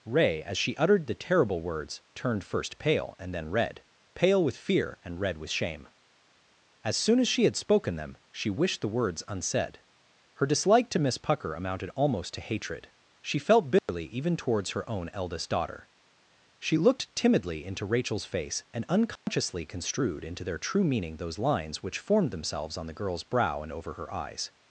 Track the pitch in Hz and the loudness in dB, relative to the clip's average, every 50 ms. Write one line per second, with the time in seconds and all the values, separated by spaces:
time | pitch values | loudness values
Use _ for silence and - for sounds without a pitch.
0 | _ 113 117 156 156 104 82 78 - 92 98 - - 131 113 - 147 175 208 196 | _ 0 2 4 4 4 2 0 -4 -6 -4 -2 -2 -4 0 2 6 6 6 4
1 | 151 - 101 - - - 180 180 139 101 95 85 82 87 82 78 73 - - - | 4 -2 -6 -6 0 2 4 4 4 4 2 -2 -2 -2 -4 -4 -6 -8 -12 -14
2 | _ _ _ - - 131 113 101 - - - 92 - - - _ - 151 151 98 | _ _ _ -4 -2 0 0 0 -2 -2 -4 -2 -2 -4 -10 _ 0 2 2 2
3 | 67 - - - 92 90 87 85 78 78 92 117 104 - - - _ _ _ _ | 0 -4 -10 -10 -10 -6 -6 -6 -6 -2 0 0 0 0 -4 -12 _ _ _ _
4 | _ _ _ - 170 185 196 196 170 131 - - - - 196 147 90 67 - _ | _ _ _ 2 2 4 4 4 2 2 0 -2 -2 2 2 2 2 0 -6 _
5 | - 92 85 87 98 95 85 76 78 76 - - 110 87 78 76 69 - _ _ | -10 -10 -6 -2 -2 -2 -2 -4 -6 -6 -4 -2 -2 -4 -4 -10 -14 -20 _ _
6 | _ _ _ _ _ _ _ _ _ _ _ _ _ _ _ _ - 113 98 - | _ _ _ _ _ _ _ _ _ _ _ _ _ _ _ _ -4 -2 -2 2
7 | - 214 233 254 254 - - - 220 143 107 - - - 107 104 - 104 87 78 | 4 4 6 6 4 2 4 4 4 4 4 0 2 4 4 4 4 0 -4 -4
8 | 76 71 69 - _ _ - - - 107 95 107 170 190 - - - 107 101 123 | -6 -8 -12 -16 _ _ -12 -4 -2 -2 0 2 0 0 0 -2 -4 -2 0 0
9 | 120 95 82 - - - 104 92 - - - 120 82 58 - - _ _ _ _ | 0 0 -2 -4 -8 -8 -6 -6 -4 -2 -2 -2 -2 -2 -6 -18 _ _ _ _
10 | _ _ _ _ _ _ _ - 139 139 147 - - 185 214 247 233 - - 185 | _ _ _ _ _ _ _ -2 2 2 2 2 6 6 6 6 6 4 2 2
11 | 147 131 - - - - 151 - - 85 78 80 92 92 92 92 101 90 - 135 | 2 2 0 0 0 0 0 0 0 -6 -4 -4 -4 -4 -4 -4 -6 -6 0 2
12 | 139 151 120 90 85 - - - - - 113 104 - - 82 - - - _ _ | 2 2 2 0 -2 -6 -10 -12 -6 -4 -4 -4 -4 -6 -10 -10 -10 -18 _ _
13 | _ _ _ _ - - - 143 - - 214 233 170 131 120 196 _ - 90 85 | _ _ _ _ -8 -4 -4 -2 4 6 6 6 6 4 0 2 _ 0 -4 -4
14 | 82 - - 123 143 175 170 160 - 135 113 104 90 - - 104 - - 113 95 | -6 -4 -6 -2 0 0 0 0 2 2 2 2 0 -2 -4 -4 -4 -2 -4 -4
15 | 85 82 - 104 92 87 85 82 - - - 90 80 - - - - _ _ _ | -4 -4 -4 -6 -4 -4 -4 -6 -2 0 0 0 0 -2 -6 -12 -16 _ _ _
16 | _ _ _ _ _ _ _ _ _ _ _ _ - - 156 160 165 233 269 - | _ _ _ _ _ _ _ _ _ _ _ _ -2 0 0 4 4 4 4 4
17 | - _ _ - - 240 233 147 - 90 82 78 73 92 95 - 107 95 113 123 | -6 _ _ 2 4 6 6 6 2 0 -4 -4 -4 -6 -4 -4 0 0 2 0
18 | 120 - 113 98 - - - 90 76 71 - - - _ - 117 110 - 170 208 | 2 0 -4 -4 -4 -2 -4 -4 -2 -2 -6 -8 -8 _ -8 -8 -2 0 2 2
19 | 233 220 - - _ 208 - 143 - - - 90 80 - - 90 85 - - - | 2 0 -2 -6 _ -2 -2 -2 -2 -2 -4 -6 -6 -6 -8 -6 -6 -4 -2 0
20 | 143 104 78 - - 80 90 - 90 92 85 78 - - - 196 196 156 131 110 | 0 0 0 -4 -6 -8 -8 -6 -4 -4 -4 -4 -4 0 2 2 4 4 2 0
21 | 90 80 80 78 87 82 80 98 110 143 139 92 78 78 76 - - 95 - - | -2 -4 -6 -6 -6 -6 -4 -2 0 0 0 0 -2 -6 -8 -8 -8 -6 -8 -8
22 | - - 202 214 185 127 92 82 78 - - 76 78 78 80 92 82 80 80 - | 0 2 4 4 4 2 -2 -4 -6 -4 -4 -4 -4 -4 -6 -8 -8 -8 -6 -4
23 | 104 98 87 82 - _ 123 123 110 85 73 73 76 78 71 82 - 85 73 - | -4 -2 -2 -4 -4 _ 2 2 2 2 0 -4 -6 -6 -8 -8 -8 -8 -8 -8
24 | 80 - - 87 76 60 - - - - _ _ _ _ | -8 -8 -6 -6 -6 -8 -8 -10 -10 -10 _ _ _ _